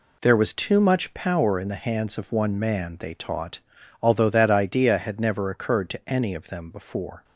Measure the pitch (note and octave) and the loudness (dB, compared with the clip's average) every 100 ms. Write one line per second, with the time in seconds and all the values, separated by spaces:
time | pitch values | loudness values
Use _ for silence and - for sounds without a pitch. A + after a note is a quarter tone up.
0 | _ _ B2 A2+ G#2+ - - G#3 G3+ F#3 | _ _ 4 4 4 0 2 4 4 2
1 | - - F#3 F3 A2 F#2 G2 G2+ A#2+ A2 | -2 -6 -2 0 0 0 -4 -6 -4 -2
2 | A2 - - A2+ G#2+ G2+ A2 G2+ F2 E2+ | -2 -4 -4 -2 -2 -2 -2 -2 -6 -10
3 | E2+ E2 - D#2+ E2 - _ _ - _ | -12 -10 -8 -6 -6 -12 _ _ -20 _
4 | A#2 A2+ A2 A2+ A2 G2+ G2 C3 B2+ G2 | 2 4 4 4 4 4 2 2 2 2
5 | A2+ G#2 A2+ G2+ G2 F#2 - A2+ F2+ - | -2 -4 -4 -2 -6 -6 -2 -2 -2 -10
6 | - C3 A2+ F2 - F2+ E2 G2+ - G#2+ | -4 -4 -2 -6 -8 -12 -12 -16 -10 -8
7 | F2 F#2+ _ | -8 -12 _